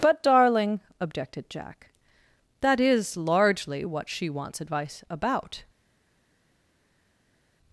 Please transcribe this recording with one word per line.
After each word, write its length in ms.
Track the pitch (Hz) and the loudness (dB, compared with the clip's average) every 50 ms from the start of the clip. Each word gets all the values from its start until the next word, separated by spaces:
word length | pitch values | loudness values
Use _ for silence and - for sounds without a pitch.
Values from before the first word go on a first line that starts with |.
"But, 240 | - 302 320 - | 4 2 2 2
darling," 580 | - 277 262 254 247 247 233 220 208 208 214 196 _ _ _ _ | 2 4 6 6 6 6 4 2 0 0 -2 -6 _ _ _ _
objected 500 | 185 156 - 151 139 - - 147 - _ | -8 -6 -6 -8 -8 -8 -12 -14 -14 _
Jack, 400 | - - - - - _ - _ _ _ _ _ _ _ _ _ _ _ _ _ _ _ | -14 -14 -14 -14 -18 _ -20 _ _ _ _ _ _ _ _ _ _ _ _ _ _ _
"that 200 | - 269 269 240 | 2 2 2 4
is 380 | 254 269 262 226 196 - - | 4 4 4 4 2 -4 -8
largely 680 | 180 160 160 165 185 208 208 196 - - 160 143 139 - | -6 -2 2 4 4 4 4 2 0 -6 -8 -8 -6 -6
what 260 | 175 156 147 - - | -6 -6 -8 -8 -8
she 220 | - - 180 160 | -8 -8 -8 -6
wants 300 | 143 143 139 - - - | -6 -8 -10 -10 -10 -12
advice 440 | 160 151 160 147 147 147 - - - _ | -8 -6 -6 -6 -6 -8 -14 -18 -14 _
about." 540 | 170 151 202 240 269 208 - - - - - _ _ _ _ _ _ _ _ _ _ _ _ _ _ _ _ _ _ _ _ _ _ _ _ _ _ _ _ _ _ _ _ _ _ _ _ _ _ _ _ _ | -10 -6 -4 -4 -4 -4 -6 -10 -18 -18 -18 _ _ _ _ _ _ _ _ _ _ _ _ _ _ _ _ _ _ _ _ _ _ _ _ _ _ _ _ _ _ _ _ _ _ _ _ _ _ _ _ _